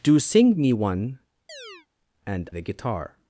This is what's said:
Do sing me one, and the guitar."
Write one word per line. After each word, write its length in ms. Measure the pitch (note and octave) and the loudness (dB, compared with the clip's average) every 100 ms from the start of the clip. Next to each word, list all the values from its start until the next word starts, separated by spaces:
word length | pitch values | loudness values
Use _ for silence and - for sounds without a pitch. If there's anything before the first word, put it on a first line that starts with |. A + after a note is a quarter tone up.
Do 140 | D3 D3+ | 4 4
sing 420 | - G#3+ A#3+ F#3 | 4 4 4 4
me 140 | C#3 | 0
one, 460 | A2+ G#2 F#2 A2+ C3 _ _ _ D5 A#4 F4+ D4+ _ _ _ | 2 0 -2 -6 -8 _ _ _ -18 -16 -20 _ _ _ _
and 240 | - F#2+ E2+ | -8 -8 -8
the 120 | F2 | -10
guitar." 560 | E2+ - B2 F#2+ - _ | -10 -8 -6 -6 -8 _